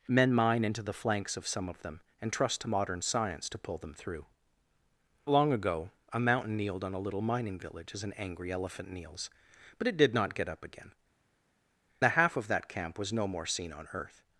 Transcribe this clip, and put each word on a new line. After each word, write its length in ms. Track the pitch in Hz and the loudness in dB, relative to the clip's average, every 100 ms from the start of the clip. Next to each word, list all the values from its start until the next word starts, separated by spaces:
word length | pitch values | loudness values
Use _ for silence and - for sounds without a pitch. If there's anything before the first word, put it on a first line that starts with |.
| - | 6
Men 260 | 123 127 | 6 8
mine 320 | 120 113 117 | 6 6 4
into 160 | 107 110 | 2 0
the 160 | 104 - | -4 -2
flanks 400 | 117 104 95 - | 0 0 -2 -6
of 100 | - | -4
some 220 | 107 92 | -4 -4
of 120 | 80 | -6
them, 180 | 85 78 _ _ | -10 -12 _ _
and 140 | 113 | -6
trust 280 | - 127 - | 0 0 0
to 60 | - | 0
modern 340 | 101 98 90 | 0 0 -2
science 480 | - 120 107 80 - | -2 0 -2 -4 -8
to 80 | - | -10
pull 200 | - 82 | -8 -8
them 160 | 80 | -8
through. 320 | 71 - 80 73 _ _ _ _ _ _ _ _ _ - | -10 -8 -8 -12 _ _ _ _ _ _ _ _ _ 4
Long 240 | 143 147 | 6 6
ago, 380 | 120 95 82 90 _ _ | 4 2 0 -4 _ _
a 60 | 117 | 0
mountain 380 | 120 123 110 107 | 2 2 0 -2
kneeled 280 | 101 92 | -2 -2
on 80 | 98 | -4
a 60 | 95 | -4
little 220 | 98 98 | -2 0
mining 380 | 110 120 110 92 | 0 0 -2 -6
village 340 | 82 85 82 | -8 -10 -10
as 100 | 101 | -8
an 100 | 104 | -8
angry 380 | - 95 85 90 | -6 -8 -6 -4
elephant 380 | 92 92 - 95 | -4 -4 -8 -10
kneels; 400 | 92 80 80 - _ _ - - - | -10 -10 -10 -12 _ _ -20 -20 -4
but 100 | 240 | -2
it 100 | 170 | 6
did 180 | 139 | 6
not 200 | 113 98 | 6 0
get 140 | - 87 | 0 -4
up 140 | 78 | -4
again, 300 | - - 98 _ _ _ _ _ _ _ _ _ _ _ | -12 -16 -20 _ _ _ _ _ _ _ _ _ _ _
the 60 | 123 | 4
half 260 | 160 170 135 | 6 4 2
of 120 | 107 | 0
that 200 | 92 - | -2 0
camp 300 | - 85 87 | -6 -6 -6
was 140 | 101 | -2
no 140 | 113 101 | 0 0
more 200 | 90 82 | -2 -4
seen 260 | - 85 | -4 -4
on 160 | 76 78 | -10 -8
earth. 300 | 95 76 - _ | -8 -8 -14 _